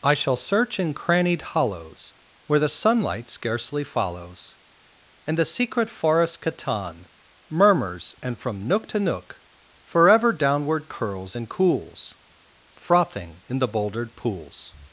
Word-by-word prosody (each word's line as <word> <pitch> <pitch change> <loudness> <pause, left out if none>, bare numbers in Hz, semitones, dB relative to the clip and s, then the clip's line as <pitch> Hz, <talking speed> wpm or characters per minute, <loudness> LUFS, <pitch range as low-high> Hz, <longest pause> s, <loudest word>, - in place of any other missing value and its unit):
I 145 +1 +5
shall 140 -3 +1
search 205 - +1
in 160 -6 -1
crannied 175 0 +2
hollows, 95 - -4 0.3
Where 150 -1 +4
the 150 0 +2
sunlight 195 - +1
scarcely 120 +5 -3
follows, 90 -7 -6 0.7
And 160 +1 -1
the 165 - +3
secret 235 0 0
forest 165 -5 +1
catan 95 - -4 0.4
Murmurs, 155 - +3
and 125 -2 -4
from 105 -4 -6
nook 205 +8 +1
to 210 - -2
nook 195 -4 -4 0.4
Forever 215 +8 +6
downward 150 +1 0
curls 95 -2 -6
and 115 -2 -6
cools, 185 -2 -1 0.6
Frothing 100 - 0
in 130 +2 -3
the 130 - +2
bouldered 110 +1 -4
pools. 95 -11 -7
145 Hz, 130 wpm, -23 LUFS, 105-175 Hz, 0.7 s, Forever